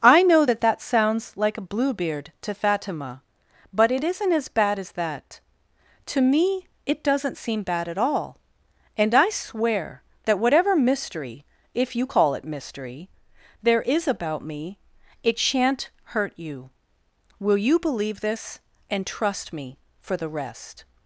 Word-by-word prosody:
I 270 +10 +11
know 325 -4 +7
that 240 -5 +1
that 225 -1 +3
sounds 220 -1 +1
like 210 +2 0
a - - -6
Bluebeard 180 - -3
to 210 - -4
Fatima, 190 -11 -2 0.5
but 225 +4 +5
it 260 +2 0
isn't 370 +3 0
as 310 -5 +1
bad 205 -2 +1
as 190 - -10
that. 165 -3 -6 0.7
To 275 - 0
me, 350 +9 +3 0.2
it 295 +1 -2
doesn't 280 -1 0
seem 220 -3 -3
bad 170 -2 -2
at 170 - -7
all. 255 +8 -1 0.6
And 215 +1 +2
I 300 +10 +7
swear 225 - -3 0.2
that 215 -3 +3
whatever 320 - +5
mystery 165 - -1 0.3
if 255 +1 -1
you 250 +2 0
call 155 - +3
it - - -9
'mystery' 140 +1 -10 0.5
there 230 0 +4
is 320 +5 0
about 160 - -2
me, 155 +5 -9 0.4
it 230 0 +2
sha'n't 260 +1 +2 0.2
hurt 210 -3 -2
you. 145 -6 -11 0.7
Will 205 0 +3
you 265 +12 +3
believe 215 - -2
this 215 +1 -4 0.3
and 200 -2 -2
trust 205 -2 -3
me 140 -4 -10 0.2
for 190 - -4
the 165 -3 -5
rest?" 145 -5 -9
215 Hz, 155 wpm, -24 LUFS, 170-260 Hz, 0.7 s, I